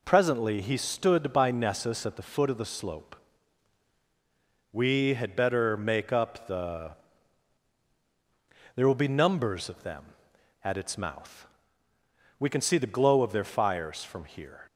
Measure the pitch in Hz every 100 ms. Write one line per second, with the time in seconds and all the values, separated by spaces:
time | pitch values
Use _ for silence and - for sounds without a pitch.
0 | - 185 175 123 110 104 98 135 - -
1 | 190 170 143 139 127 120 113 101 117 113
2 | 107 - - - 139 117 107 - 98 78
3 | - - _ _ _ _ _ _ _ _
4 | _ _ _ _ _ _ _ 104 127 135
5 | 135 127 110 95 123 120 113 107 104 110
6 | 104 123 113 - - 92 87 85 80 -
7 | _ _ _ _ _ _ _ _ _ _
8 | _ _ _ _ _ _ - - 131 127
9 | 143 139 175 185 120 90 - 90 95 73
10 | - _ _ _ _ _ 98 95 - -
11 | 87 69 - - - _ _ _ _ _
12 | _ _ _ _ 143 143 - 170 123 120
13 | 135 139 117 104 95 - 104 87 80 -
14 | - 92 80 - 71 - -